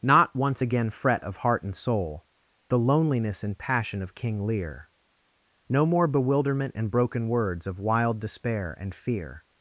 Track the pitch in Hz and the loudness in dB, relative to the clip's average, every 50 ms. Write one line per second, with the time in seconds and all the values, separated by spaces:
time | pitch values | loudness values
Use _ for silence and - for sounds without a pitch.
0 | - 131 143 165 165 - _ 131 135 139 131 - 131 120 123 120 117 110 - - | 4 6 6 6 6 4 _ 0 0 0 2 0 0 0 2 0 0 0 -4 0
1 | - 135 117 - - 98 95 - - 120 120 - - 101 95 - - 127 117 104 | 2 2 2 2 -2 -8 -8 -2 0 0 0 0 -2 -6 -8 -4 -2 0 0 0
2 | 90 80 76 80 _ _ _ _ _ _ _ _ _ _ 127 123 117 127 143 156 | 0 -4 -6 -10 _ _ _ _ _ _ _ _ _ _ 0 2 4 4 4 4
3 | 160 156 135 120 113 107 101 - - 104 98 - - - 131 120 107 - - 101 | 2 2 2 0 0 -2 -4 -4 -4 -6 -6 -6 -4 -2 0 0 0 -2 -6 -6
4 | 95 87 _ - - 117 107 104 101 107 113 104 90 78 69 65 78 _ _ _ | -8 -8 _ -6 -6 -4 -4 -2 -2 -2 -2 -2 -4 -6 -8 -12 -18 _ _ _
5 | _ _ _ _ _ _ _ _ _ _ _ _ _ _ 123 139 156 165 170 175 | _ _ _ _ _ _ _ _ _ _ _ _ _ _ 2 2 2 4 4 2
6 | 175 156 139 139 127 127 139 143 139 139 139 139 139 131 - 107 113 107 107 123 | 2 2 2 2 2 4 2 2 2 2 0 0 -2 -4 -4 -4 -4 0 2 2
7 | 123 120 - 123 117 113 117 120 110 98 90 85 - 98 90 98 98 107 110 117 | 2 2 0 -2 -2 0 0 0 0 0 -2 -4 -6 -8 -8 -4 -2 0 2 2
8 | 117 117 113 110 107 107 - - - 120 113 107 95 82 67 - 95 98 90 - | 2 2 0 -2 -4 -6 -6 -4 -4 -2 -2 -2 -4 -6 -6 -6 -8 -8 -8 -6
9 | - 127 120 98 80 67 67 80 _ _ _ _ | -4 -4 -4 -2 -4 -8 -12 -16 _ _ _ _